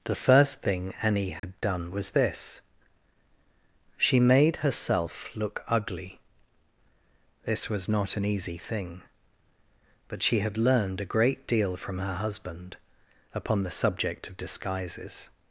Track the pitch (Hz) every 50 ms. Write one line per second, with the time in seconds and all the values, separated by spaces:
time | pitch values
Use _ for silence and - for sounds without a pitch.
0 | _ - 104 - - - 127 135 143 - - - - 104 95 90 92 95 - -
1 | - 110 104 101 98 92 85 - - 92 - _ - 104 92 90 85 87 95 101
2 | 95 - - 143 127 98 - - - - - - _ _ _ _ _ _ _ _
3 | _ _ _ _ _ _ _ _ _ _ _ _ _ _ _ _ _ _ _ -
4 | - - 135 123 123 123 131 135 147 160 156 - - 143 - - - - 113 87
5 | 85 82 - - - - - 107 107 101 _ - - - 117 113 104 - 98 82
6 | 87 92 - - _ _ _ _ _ _ _ _ _ _ _ _ _ _ _ _
7 | _ _ _ _ _ _ _ _ _ - 110 - - - 110 98 95 - 107 104
8 | 101 95 - 104 101 104 104 98 - 90 87 85 - - 113 107 92 85 85 92
9 | - _ _ _ _ _ _ _ _ _ _ _ _ _ _ _ _ _ _ _
10 | _ _ 107 95 - - 120 107 98 110 101 110 113 127 131 120 104 95 95 92
11 | 101 92 - 110 113 131 139 - - - 120 113 104 92 90 90 - - 95 92
12 | 95 98 95 95 107 110 101 - _ 87 82 87 90 90 - - _ _ _ _
13 | _ _ _ _ _ _ - 107 - - 113 101 95 87 - - - 110 90 -
14 | - 87 85 - - - 92 - 92 87 - - - 101 95 92 92 85 - 87
15 | 90 98 - - - - _ _ _ _